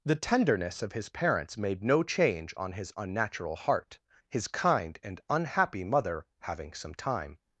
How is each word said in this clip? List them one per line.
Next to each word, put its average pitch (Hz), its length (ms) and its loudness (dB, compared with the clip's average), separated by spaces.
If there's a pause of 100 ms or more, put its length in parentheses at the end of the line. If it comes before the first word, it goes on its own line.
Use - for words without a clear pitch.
The 156 120 4
tenderness 139 640 2
of 98 120 -4
his 110 160 -6
parents 110 480 0
made 98 260 -2
no 139 180 6
change 117 560 2
on 92 140 -4
his 92 260 -8
unnatural 95 580 -4
heart. - 440 0 (280)
His 110 200 -2
kind 104 560 0
and 95 260 -10
unhappy 156 540 0
mother 92 420 0 (140)
having 80 340 -8
some - 220 -10
time 82 420 -6 (220)